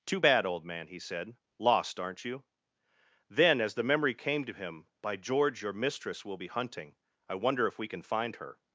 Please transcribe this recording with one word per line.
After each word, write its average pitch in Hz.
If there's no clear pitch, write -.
"Too 190
bad, 135
old 85
man," 82
he 87
said. 92
"Lost, 107
aren't 92
you?" 127
Then, 139
as 107
the 117
memory 143
came 143
to 107
him, 85
"By 104
George, 127
your 104
mistress 104
will 98
be 90
hunting. 90
I 95
wonder 117
if 98
we 110
can 87
find 113
her." 67